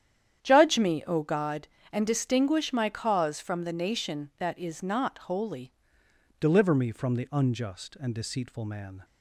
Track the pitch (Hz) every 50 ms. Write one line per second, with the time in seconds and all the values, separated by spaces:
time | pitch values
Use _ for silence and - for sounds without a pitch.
0 | _ _ _ _ _ _ _ _ _ - 262 285 330 311 - 233 220 180 160 147
1 | - - 175 160 151 - 160 147 151 151 147 156 151 _ _ _ _ - - 208
2 | 214 208 226 226 - - 254 254 277 277 311 311 302 - - 240 220 208 208 -
3 | - 226 202 185 165 151 151 - - - 185 175 170 170 170 170 175 190 233 -
4 | - - 156 147 147 147 _ _ 185 170 - - 180 170 160 - 190 185 202 247
5 | 269 - - - - - 180 190 226 220 165 127 127 - _ _ _ _ _ _
6 | _ _ _ _ _ _ _ _ - 151 165 202 214 180 151 135 127 117 110 -
7 | - 127 123 117 127 - - 143 135 127 117 113 120 101 90 - - - - -
8 | 139 123 110 113 107 - - 131 120 - _ 120 113 104 104 104 101 95 95 95
9 | 95 _ _ _